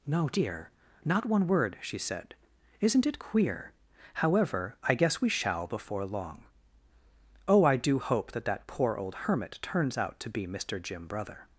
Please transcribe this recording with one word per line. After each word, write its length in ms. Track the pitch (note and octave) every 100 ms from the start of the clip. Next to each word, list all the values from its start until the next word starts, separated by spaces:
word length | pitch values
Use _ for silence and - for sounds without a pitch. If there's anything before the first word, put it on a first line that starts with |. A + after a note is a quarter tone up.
| -
"No, 220 | E3 D3+
dear, 420 | G#3 A#2 E2 - _ _ _
not 220 | D3 F#3+ A3+
one 200 | G#3+ F3
word," 300 | F#3 A2 -
she 200 | - G2+
said; 340 | - F2 - - _ _ _ _
"isn't 260 | A3 C4
it 140 | D4 -
queer? 540 | - A3 D#3+ F2 - _ _ _ -
However, 600 | - D#3+ G3 G3 F#2 F#2+ -
I 140 | -
guess 260 | B2 E3 -
we 80 | A#3+
shall, 380 | - G#2 E2+ F2
before 380 | A2 - G2+
long. 400 | G2 G#2 F2 - - _ _ _ _ _ _ _ - - -
Oh, 160 | G3+
I 140 | D#3 C3
do 220 | C#3+ C3+
hope 340 | - A#2 -
that 140 | A#2 A2
that 200 | G2 -
poor 300 | - B2 G#2+
old 180 | F#2+ - -
hermit 320 | D#3+ F2 -
turns 360 | - F#3 C#3 A#2+
out 200 | F#2+ -
to 100 | A#2+
be 160 | A2 F2+
Mister 340 | F#2+ - G2
Jim 260 | F2 F2 E2+
brother." 420 | G#2 G2+ - -